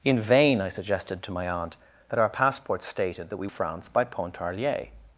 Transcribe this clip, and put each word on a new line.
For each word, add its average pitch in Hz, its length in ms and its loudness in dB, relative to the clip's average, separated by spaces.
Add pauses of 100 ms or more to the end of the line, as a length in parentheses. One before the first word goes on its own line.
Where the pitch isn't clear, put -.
In 131 160 4
vain 123 420 6
I 95 80 -2
suggested 92 520 -4
to - 100 -10
my 90 160 -4
aunt 87 300 -4 (320)
that 113 80 -2
our 110 120 4
passports 131 580 0
stated 90 420 -4
that 101 80 -6
we 95 100 -6
France 87 420 -6
by 120 160 2
Pontarlier. 92 880 -4 (300)